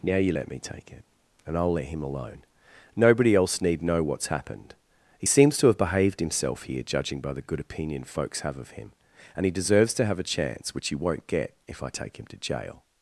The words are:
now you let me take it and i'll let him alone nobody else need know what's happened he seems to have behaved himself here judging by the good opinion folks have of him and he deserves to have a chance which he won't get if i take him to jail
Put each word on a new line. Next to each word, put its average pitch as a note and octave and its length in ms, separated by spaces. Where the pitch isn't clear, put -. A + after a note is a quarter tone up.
now F#2 140
you F#2+ 160
let D2+ 180
me B1+ 100
take - 320
it - 120
and E2 120
i'll F2 160
let D2+ 120
him D#2 160
alone C2+ 420
nobody A#2 400
else F#2 240
need E2+ 220
know E2+ 200
what's C#2+ 260
happened A1 460
he - 80
seems C#3+ 340
to C#3 100
have G#2+ 100
behaved F#2+ 420
himself C#2+ 440
here B1+ 200
judging C#2 360
by C#2 140
the C2+ 80
good D2+ 180
opinion D2 440
folks - 380
have C#2 160
of A#1+ 140
him G#1+ 200
and F2+ 80
he F#2+ 60
deserves G2+ 440
to A#2+ 120
have F#2+ 140
a F2 100
chance - 420
which - 180
he D2 60
won't D#2+ 300
get - 300
if - 160
i B1+ 80
take - 300
him - 80
to - 80
jail G1+ 480